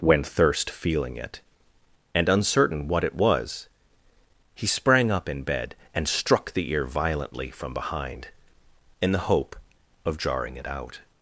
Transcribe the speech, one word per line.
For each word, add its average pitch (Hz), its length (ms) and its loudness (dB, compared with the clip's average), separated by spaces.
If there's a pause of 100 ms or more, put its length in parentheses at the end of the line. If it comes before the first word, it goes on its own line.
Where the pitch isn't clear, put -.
When 78 220 6
thirst - 480 2
feeling 71 440 -2
it, 60 260 -12 (720)
and 160 120 4
uncertain 98 600 2
what 85 160 2
it 87 100 -2
was, 90 540 0 (880)
he - 100 -6
sprang 127 460 4
up 95 180 -2
in 69 140 -6
bed, 65 320 -4 (180)
and 78 140 -2
struck - 460 0
the 78 180 -2
ear 73 140 0
violently 69 640 -4
from 69 240 -10
behind, 69 540 -6 (720)
in 95 100 2
the 95 60 2
hope 87 380 0 (500)
of 78 140 -2
jarring 64 360 -4
it 62 120 -10
out. 64 320 -10 (220)